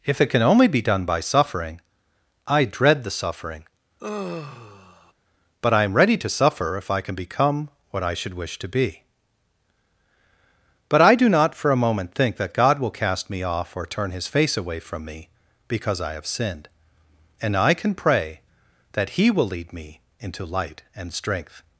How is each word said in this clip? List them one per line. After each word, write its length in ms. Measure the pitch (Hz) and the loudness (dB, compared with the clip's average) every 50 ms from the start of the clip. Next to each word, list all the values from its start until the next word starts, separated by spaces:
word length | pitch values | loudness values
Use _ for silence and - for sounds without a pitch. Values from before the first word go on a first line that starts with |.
| _ | _
If 160 | - 139 - | -2 2 2
it 120 | 151 - | 2 2
can 100 | - 123 | 4 4
only 260 | 113 127 196 240 262 | 4 6 6 6 6
be 140 | 220 147 120 | 4 4 0
done 240 | 101 113 101 95 92 | 0 0 0 0 0
by 140 | 85 85 85 | -2 -2 -2
suffering, 600 | - - - 139 151 - - 90 85 80 82 85 _ _ _ _ _ _ _ _ _ _ _ _ _ | -2 2 2 2 2 2 -2 -8 -8 -8 -10 -14 _ _ _ _ _ _ _ _ _ _ _ _ _
I 180 | - 143 151 139 | -2 0 0 0
dread 380 | 104 - - 123 143 156 143 117 | 0 0 2 4 4 4 4 -2
the 80 | 101 | -8
suffering, 540 | - - - 87 - - - 82 80 78 78 _ _ _ _ _ _ _ - 208 208 208 190 180 170 165 147 139 123 120 113 104 101 98 95 92 92 _ _ _ _ _ _ _ _ _ _ _ _ _ | -8 -6 -6 -6 -6 -8 -12 -12 -12 -12 -16 _ _ _ _ _ _ _ -12 -10 -8 -8 -8 -8 -8 -10 -12 -14 -16 -18 -20 -20 -20 -20 -20 -20 -20 _ _ _ _ _ _ _ _ _ _ _ _ _
but 140 | - 117 113 | 0 2 2
I 100 | 107 107 | 4 2
am 100 | 101 95 | 2 4
ready 220 | 123 180 214 233 | 4 4 4 4
to 120 | - - 104 | 0 -2 -6
suffer 480 | - - 131 151 - - 90 80 92 | 0 2 2 2 2 0 -6 -4 -4
if 120 | 98 - - | -6 -4 -4
I 120 | 101 95 | -4 -4
can 160 | 92 - 95 | -4 -6 -8
become 540 | 90 90 - - - 139 147 147 147 151 143 _ _ _ _ | -8 -8 -8 -2 0 0 0 0 -2 -8 -10 _ _ _ _
what 140 | - 98 90 | -6 -4 -4
I 100 | 87 87 | -4 -4
should 220 | - - - 90 | -6 -8 -8 -8
wish 240 | 90 85 82 - - | -8 -8 -10 -10 -10
to 80 | - | -12
be. 340 | 90 - 127 131 104 - - _ _ _ _ _ _ _ _ _ _ _ _ _ _ _ _ _ _ _ _ _ _ _ _ _ _ _ _ _ _ _ _ _ _ _ _ _ | -4 -2 -2 -2 -2 -4 -12 _ _ _ _ _ _ _ _ _ _ _ _ _ _ _ _ _ _ _ _ _ _ _ _ _ _ _ _ _ _ _ _ _ _ _ _ _
But 140 | _ 143 151 | _ 6 8
I 140 | 165 190 240 | 8 8 8
do 120 | 233 254 | 6 4
not 280 | 233 185 151 151 160 - | 4 6 4 4 2 0
for 160 | - - 147 | -2 0 2
a 120 | 135 123 120 | 2 4 2
moment 300 | 117 110 101 92 87 _ | 2 0 0 -4 -4 _
think 220 | - 135 117 - | 0 0 0 0
that 180 | - 101 95 - | -4 -6 -4 2
God 240 | - 120 135 147 | 4 4 4 4
will 240 | 143 127 120 - - | 2 -2 -6 -4 -2
cast 260 | 113 98 92 - - | -2 -2 -2 -2 -6
me 140 | - 98 92 | -8 -6 -4
off 340 | 92 90 85 85 90 - - | -4 -2 -2 -4 -4 -6 -8
or 120 | 90 85 | -10 -10
turn 240 | - - - 104 92 | -8 -6 -6 -6 -6
His 160 | 90 92 - | -6 -8 -10
face 280 | - - 139 156 147 - | -2 0 0 0 2 -2
away 220 | 110 90 87 82 | -6 -6 -6 -8
from 260 | 82 - - - 80 80 | -8 -8 -10 -10 -10 -10
me 260 | 78 78 80 78 _ _ _ _ _ _ _ _ | -12 -14 -14 -18 _ _ _ _ _ _ _ _
because 320 | _ 120 104 - 110 98 85 | _ -6 -4 -2 -4 -4 -2
I 140 | 87 78 78 | -4 -8 -8
have 140 | 76 - | -10 -10
sinned; 400 | - - - 117 104 87 78 76 - _ _ _ _ _ _ _ _ _ _ _ _ _ _ | -10 -6 -6 -6 -6 -6 -8 -14 -20 _ _ _ _ _ _ _ _ _ _ _ _ _ _
and 140 | - 110 101 | -4 -2 2
I 180 | 95 101 131 175 | 2 4 2 2
can 220 | - - 214 185 | 2 -2 -4 -4
pray 460 | - - 160 135 104 82 78 78 - _ _ _ _ _ _ _ _ _ _ | 0 0 2 2 2 0 -4 -10 -16 _ _ _ _ _ _ _ _ _ _
that 260 | - 107 98 - - | -4 -4 -4 -2 0
He 140 | - 202 240 | 2 2 4
will 160 | 214 180 127 | 4 2 0
lead 260 | 98 92 87 85 - - | -2 -2 -8 -10 -10 -12
me 280 | 87 78 76 78 _ _ _ _ _ | -12 -12 -14 -18 _ _ _ _ _
into 260 | 113 98 87 - 98 | -12 -12 -10 -10 -10
light 380 | 80 90 95 90 73 73 - _ _ _ | -4 -4 -4 -4 -4 -10 -18 _ _ _
and 180 | 101 90 85 | -12 -12 -10
strength. 520 | - - - 107 101 90 80 - - - _ _ _ | -10 -8 -4 -4 -4 -4 -6 -12 -20 -20 _ _ _